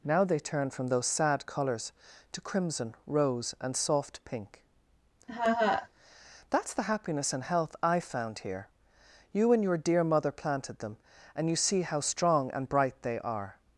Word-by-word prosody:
Now 155 +6 +4
they 165 -5 +1
turn 140 -3 -2
from 130 -1 -5
those 125 -1 +1
sad 145 +2 +2
colors 130 -6 -3 0.4
to - - -7
crimson, 150 - -3
rose, 140 -5 +1
and 130 0 -4
soft 145 -2 0
pink. 110 -6 -11 1.9
That's - - 0
the - - -1
happiness 170 -11 -1
and 135 -2 -4
health 165 +1 -1
I 170 +1 +4
found 115 -8 -6
here. 95 0 -8 0.6
You 225 +4 +5
and 225 -3 +6
your 180 -3 +2
dear 170 +2 +3
mother 155 -2 +3
planted 140 -2 -5
them, 110 -1 -9 0.4
and 155 +2 -1
you 165 - +1
see 185 +3 +4
how 150 -3 -2
strong 155 -4 +3
and 135 -2 -5
bright 135 -1 +2
they 120 -3 -3
are." 105 -4 -6
145 Hz, 160 wpm, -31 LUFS, 125-165 Hz, 1.9 s, and